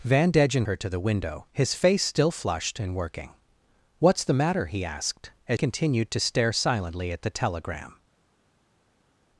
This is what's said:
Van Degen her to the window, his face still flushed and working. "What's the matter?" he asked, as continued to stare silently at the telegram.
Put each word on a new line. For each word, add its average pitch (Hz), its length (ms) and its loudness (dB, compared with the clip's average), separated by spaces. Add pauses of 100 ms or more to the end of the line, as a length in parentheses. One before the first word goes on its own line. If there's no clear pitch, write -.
Van 139 280 4
Degen 139 340 4
her 95 100 -2
to 92 140 -8
the 90 100 -2
window, 87 520 -2
his - 240 0
face 185 280 4
still 156 280 2
flushed - 480 -4
and 92 160 -4
working. 85 360 -6 (680)
"What's 180 240 6
the 131 160 2
matter?" 160 280 0
he 92 180 -4
asked, - 460 -8 (180)
as 117 100 0
continued 120 580 0
to 117 80 -2
stare 117 340 0
silently 90 580 -2
at 85 80 -6
the 107 100 -4
telegram. 80 720 -6 (1400)